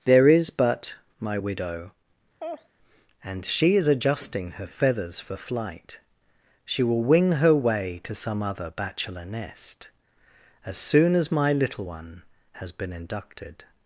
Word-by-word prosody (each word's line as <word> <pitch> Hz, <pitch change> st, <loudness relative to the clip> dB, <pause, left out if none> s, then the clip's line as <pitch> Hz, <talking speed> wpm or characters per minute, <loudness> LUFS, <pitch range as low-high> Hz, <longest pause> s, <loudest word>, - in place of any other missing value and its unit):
There 130 Hz, +1 st, +8 dB
is 165 Hz, +2 st, +6 dB
but 125 Hz, -3 st, -1 dB, 0.2 s
my 105 Hz, -2 st, -4 dB
widow, 90 Hz, -3 st, -6 dB, 1.3 s
and 95 Hz, -1 st, -9 dB
she 170 Hz, -, +3 dB
is 185 Hz, -7 st, +3 dB
adjusting 135 Hz, -9 st, 0 dB
her 100 Hz, -2 st, -11 dB
feathers 105 Hz, -5 st, -1 dB
for 95 Hz, -, -9 dB
flight. 110 Hz, -3 st, -9 dB, 0.7 s
She 130 Hz, -, 0 dB
will 115 Hz, -1 st, +1 dB
wing 170 Hz, +7 st, +5 dB
her 160 Hz, +1 st, +5 dB
way 105 Hz, -10 st, -1 dB
to 110 Hz, -, -7 dB
some 105 Hz, 0 st, -4 dB
other 100 Hz, -5 st, -6 dB
bachelor 85 Hz, +2 st, -7 dB
nest 110 Hz, +4 st, -11 dB, 0.8 s
as -, -, -3 dB
soon 165 Hz, +4 st, +5 dB
as 170 Hz, -3 st, +1 dB
my 145 Hz, -2 st, +2 dB
Little 130 Hz, -8 st, -2 dB
One 85 Hz, -1 st, -14 dB, 0.3 s
has 90 Hz, -1 st, -11 dB
been 95 Hz, -1 st, -8 dB
inducted." 85 Hz, -1 st, -12 dB
110 Hz, 140 wpm, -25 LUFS, 90-145 Hz, 1.3 s, There